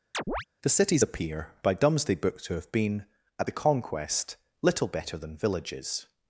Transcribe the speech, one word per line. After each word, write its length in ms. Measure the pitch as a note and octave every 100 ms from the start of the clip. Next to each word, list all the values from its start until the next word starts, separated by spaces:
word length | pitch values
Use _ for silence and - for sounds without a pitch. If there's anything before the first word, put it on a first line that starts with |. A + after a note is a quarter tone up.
| _ - - - - _
The 60 | -
cities 340 | - - D#3
appear 520 | A2 - E2 D#2 D#2 _
by 120 | G2
domesday 420 | F#2+ D3 D#3 - F#2+
book 260 | F#2+ -
to 120 | -
have 180 | E2+ -
been, 340 | A2+ G#2+ G#2 - _ _ -
at 80 |
the 80 | -
conquest 840 | - D3+ C#3 - D#2 D2 - - - _ _
little 260 | - - A2+
better 300 | E2 - E2
than 180 | D2+ D#2
villages. 720 | A2 F2+ D2 C2 C2 - - _